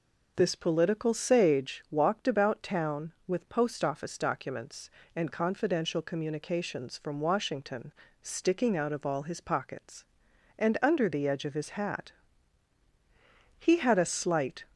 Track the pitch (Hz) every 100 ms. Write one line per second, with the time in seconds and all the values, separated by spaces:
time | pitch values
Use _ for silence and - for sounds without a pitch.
0 | _ _ _ - 175 - 180 160 170 214
1 | 233 226 - 254 175 139 131 - _ 151
2 | 151 220 - 208 208 - - 190 156 147
3 | 160 _ - 180 _ - 240 - 160 151
4 | - - 143 123 - 123 117 - - -
5 | - - 165 - 170 190 202 175 160 170
6 | - 165 156 151 - 175 175 135 127 -
7 | 156 147 156 202 - 139 - 127 143 _
8 | - _ - - - 185 247 180 147 147
9 | 143 139 147 170 - 151 - - - -
10 | _ _ _ _ _ - 220 220 269 330
11 | 208 147 143 139 151 147 143 - 208 -
12 | - _ _ _ _ _ _ _ _ _
13 | _ _ _ _ _ _ - 339 254 196
14 | 170 - 180 165 131 - -